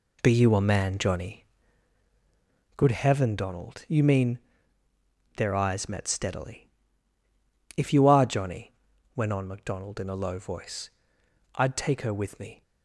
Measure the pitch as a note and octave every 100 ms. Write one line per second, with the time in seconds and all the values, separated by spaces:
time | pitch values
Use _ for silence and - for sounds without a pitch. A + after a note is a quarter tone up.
0 | _ _ B2+ A#2 A#2+ G#2 G2+ G2+ F#2+ F#2+
1 | G#2 F2+ F2+ - _ _ _ _ _ _
2 | _ _ _ _ _ _ _ - C#3+ A2
3 | C#3 C#3 B2 G2+ F#2+ F2+ A#2+ - - D3+
4 | C#3+ C3+ B2 A#2+ _ _ _ _ _ _
5 | _ _ _ - G#2+ G2 G2 F#2+ - F#2
6 | - - G2 - - - _ _ _ _
7 | _ _ _ _ _ _ _ - C#3+ C#3+
8 | C#3 C#3+ B2 A2 F#2 E2+ - _ _ _
9 | _ - G#2+ G2 F#2+ F#2+ - F#2+ G2 G2+
10 | F#2+ F#2+ F#2+ F#2 - F2 - - - _
11 | _ _ _ _ _ - C3+ - - C3+
12 | A#2+ G#2 G2+ - F2 - _ _